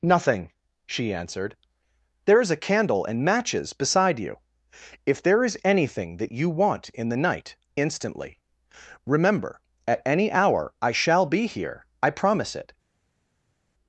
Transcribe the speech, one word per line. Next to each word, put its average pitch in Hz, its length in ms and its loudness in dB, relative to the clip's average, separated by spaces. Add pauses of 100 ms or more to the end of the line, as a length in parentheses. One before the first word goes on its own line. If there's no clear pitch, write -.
"Nothing," 147 480 2 (360)
she 113 260 -4
answered. 95 420 -6 (680)
"There 214 160 6
is 214 80 -2
a 156 80 0
candle 190 480 0
and 113 180 -2
matches 180 500 -2
beside 185 440 2
you. 92 220 -8 (680)
If 139 160 2
there 208 220 4
is 226 200 -4
anything 127 540 0
that 104 140 -6
you 139 180 -2
want 165 460 -2
in 117 140 -4
the 120 140 -2
night, 143 320 -4 (240)
instantly. 113 600 -6 (680)
Remember, 160 540 0 (260)
at 120 180 0
any 175 240 0
hour 135 520 0
I 120 100 0
shall 170 340 2
be 185 220 -2
here. - 400 -8 (160)
I 143 80 2
promise 190 460 -2
it." - 160 -14 (1160)